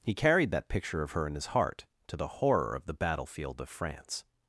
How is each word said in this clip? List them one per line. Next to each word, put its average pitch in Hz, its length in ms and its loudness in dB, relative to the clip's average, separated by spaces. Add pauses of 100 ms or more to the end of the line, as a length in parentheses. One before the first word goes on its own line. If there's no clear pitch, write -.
He 110 120 0
carried 156 380 4
that - 180 0
picture 85 340 0
of 73 80 -4
her 78 160 0
in 73 80 -4
his 73 120 -6
heart - 380 0 (220)
to - 80 -8
the - 120 -4
horror 85 460 2
of 69 120 -6
the 80 80 -6
battlefield 71 680 -4
of 65 100 -8
France. - 540 -8 (240)